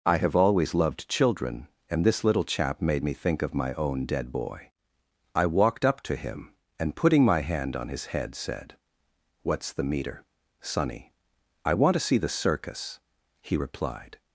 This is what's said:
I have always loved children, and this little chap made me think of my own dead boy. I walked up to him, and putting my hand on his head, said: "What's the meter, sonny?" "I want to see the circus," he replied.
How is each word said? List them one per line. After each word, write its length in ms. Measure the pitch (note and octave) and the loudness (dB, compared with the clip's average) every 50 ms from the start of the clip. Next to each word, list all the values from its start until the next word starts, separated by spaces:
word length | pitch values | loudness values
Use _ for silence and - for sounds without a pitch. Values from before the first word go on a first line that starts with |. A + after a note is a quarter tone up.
| _ | _
I 120 | F2+ E2+ | 2 2
have 180 | D#2+ E2+ E2+ C#2+ | 4 2 2 4
always 380 | F2+ F#2 G2+ G2+ F#2 D#2 - - | 6 6 6 4 4 2 2 2
loved 340 | E2+ E2 D#2 C#2+ - - | 2 2 0 0 -6 -8
children, 600 | - - - C3+ B2 G#2 - - B1+ A#1 A#1 C2 _ _ _ _ _ | -6 0 2 2 2 2 0 -4 -6 -6 -8 -12 _ _ _ _ _
and 140 | D#2+ E2 E2+ | -2 2 2
this 200 | A2 G#2+ - - | 2 2 2 0
little 200 | G#2+ G#2 G2 E2+ | 2 2 2 0
chap 380 | - - - D#2 C2+ C#2+ - | -2 -2 -2 -2 -2 -2 -2
made 240 | E2+ D#2+ D2+ C#2+ C#2+ | 0 0 0 0 0
me 100 | D2 C2+ | -2 -4
think 280 | - - F2+ D#2+ - | -2 -2 -2 0 0
of 120 | - D#2 - | -2 -2 -2
my 200 | C#2+ C2 C2 B1+ | -2 -2 -2 -2
own 320 | C#2+ D2+ C#2+ C#2 C2 C2 | -2 -2 -2 -2 -2 -4
dead 260 | C2 C#2+ C2+ B1+ B1+ | -2 -4 -4 -4 -4
boy. 400 | B1 C2 A#1 G1+ G1+ - - _ _ _ _ _ _ _ _ _ _ _ _ _ _ | -6 -6 -6 -6 -8 -12 -18 _ _ _ _ _ _ _ _ _ _ _ _ _ _
I 120 | E2+ F2 | 0 0
walked 380 | F2 D#2+ F#2 G#2 A2+ - - - | 2 4 4 4 4 4 2 0
up 180 | C3 - - | 0 0 0
to 140 | - - D2 | -4 -6 -6
him, 380 | - - A1+ G#1 C#2+ - - _ _ _ _ _ | -4 -4 -8 -8 -10 -14 -16 _ _ _ _ _
and 180 | - E2 D2+ - | -4 -4 -4 -2
putting 300 | - - E3 D#3+ D3 C3 | 2 2 4 6 6 6
my 140 | A2+ F2 D#2+ | 6 4 2
hand 340 | C#2 D2+ E2+ D2 C2+ C2+ B1+ | 0 -2 -4 -2 -2 -4 -4
on 120 | B1+ A#1+ | -6 -6
his 180 | A#1 C#2 - - | -6 -8 -8 -8
head, 300 | - - D2+ A#1+ A1 - | -6 -4 -4 -4 -6 -8
said: 400 | - - - A#1 G1+ - - - _ _ _ _ _ _ _ _ _ _ _ _ _ | -10 -8 -8 -8 -8 -10 -16 -20 _ _ _ _ _ _ _ _ _ _ _ _ _
"What's 300 | _ E2+ D#2 D2 - - | _ -2 -2 -2 -4 -8
the 120 | - - C#2 | -4 -4 -2
meter, 400 | C#2 D2 C#2 C2+ B1+ - - _ _ _ _ _ _ _ _ | 0 -2 -2 -2 -6 -8 -12 _ _ _ _ _ _ _ _
sonny?" 520 | - - - - D2+ B1+ A#1 A1 - _ _ _ _ _ _ _ _ _ _ _ _ | -12 -6 -2 -2 -2 -2 -4 -10 -16 _ _ _ _ _ _ _ _ _ _ _ _
"I 80 | D2+ D#2+ | 0 2
want 200 | F#2+ C3+ F3 F#3+ | 4 4 4 4
to 60 | D#3+ | 0
see 180 | - - C#3 | 0 2 2
the 100 | A2 D#2+ | 2 2
circus," 720 | - - - - F#2+ D#2 - - - - - - - - - _ _ _ _ _ _ _ _ | 0 -4 0 0 0 0 0 -4 -12 -12 -12 -12 -14 -14 -18 _ _ _ _ _ _ _ _
he 160 | _ - F2+ | _ -2 -2
replied. 600 | D2+ D2 C#2+ - - D#2 C2+ A1 G1+ G1+ - - _ _ _ | -2 -2 -4 -4 -6 -6 -6 -6 -10 -16 -18 -20 _ _ _